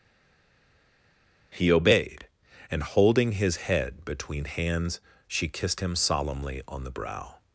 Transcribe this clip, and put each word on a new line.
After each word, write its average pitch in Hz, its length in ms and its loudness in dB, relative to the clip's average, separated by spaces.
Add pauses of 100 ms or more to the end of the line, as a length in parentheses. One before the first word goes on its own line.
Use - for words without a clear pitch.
(1500)
He 87 180 2
obeyed, 85 560 4 (440)
and 78 120 -4
holding 113 500 4
his 95 240 0
head 67 480 -2
between 73 400 -8
hands, 85 560 -4 (260)
she - 220 -4
kissed - 320 -4
him 87 180 -4
solemnly 69 720 -2
on 67 160 -10
the 64 60 -8
brow. 52 500 -12 (140)